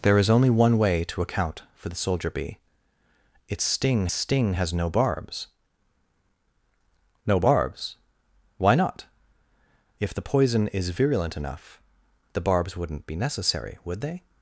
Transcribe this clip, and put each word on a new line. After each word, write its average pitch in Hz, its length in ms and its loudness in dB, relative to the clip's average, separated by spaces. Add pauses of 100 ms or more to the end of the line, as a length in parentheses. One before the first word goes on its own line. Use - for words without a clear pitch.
"There 101 160 4
is 101 120 4
only 123 200 6
one 117 280 4
way 92 280 2
to - 160 -6
account 85 400 -4 (140)
for - 140 -12
the 87 60 -10
soldier 87 360 -4
bee. 69 260 -8 (920)
Its - 160 -6
sting 117 480 0
sting 120 420 0
has 87 180 -2
no 85 180 0
barbs!" 107 580 -2 (1800)
"No 98 120 4
barbs?" 90 600 0 (580)
"Why 98 180 4
not? - 340 0 (920)
If 101 140 -4
the 95 80 -4
poison 117 480 2
is 90 220 -4
virulent 104 440 -2
enough, 71 460 -10 (500)
the - 80 -4
barbs 87 380 0
wouldn't 80 300 -8
be 80 100 -8
necessary, 90 680 -4
would 90 160 -6
they? 160 240 -8 (180)